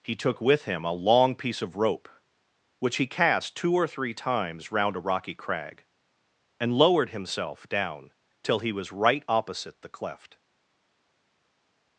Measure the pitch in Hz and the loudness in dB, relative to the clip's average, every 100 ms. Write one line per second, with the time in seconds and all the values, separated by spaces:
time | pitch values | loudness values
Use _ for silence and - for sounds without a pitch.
0 | - 110 135 - 117 147 - 87 85 90 | -8 -2 -2 0 2 2 2 -4 -2 0
1 | 95 120 131 127 123 110 98 92 110 87 | 4 6 6 0 -6 -4 -6 0 0 0
2 | - - _ _ _ _ _ _ 127 - | -8 -20 _ _ _ _ _ _ -2 0
3 | 131 - 165 104 - - 175 175 160 - | -2 2 4 4 -2 -4 0 2 0 -2
4 | 127 110 131 123 87 82 78 107 104 92 | -6 -4 -2 -2 -2 -6 -4 0 0 0
5 | 87 92 95 85 - 85 76 - _ _ | -2 -2 -4 -10 -6 -6 -6 -16 _ _
6 | _ _ _ _ _ _ 120 123 165 170 | _ _ _ _ _ _ -2 4 6 6
7 | 117 107 92 - 82 71 - 104 92 76 | 0 -4 -6 -6 -6 -8 -6 -4 -4 -8
8 | 69 _ _ _ - 110 117 98 90 95 | -16 _ _ _ -2 -2 0 -4 -6 2
9 | 110 143 - 113 107 87 80 _ - - | 2 2 0 -2 -2 -12 -12 _ -20 -10
10 | 92 76 - - _ _ _ _ _ _ | -10 -10 -20 -20 _ _ _ _ _ _
11 | _ _ _ _ _ _ _ _ _ | _ _ _ _ _ _ _ _ _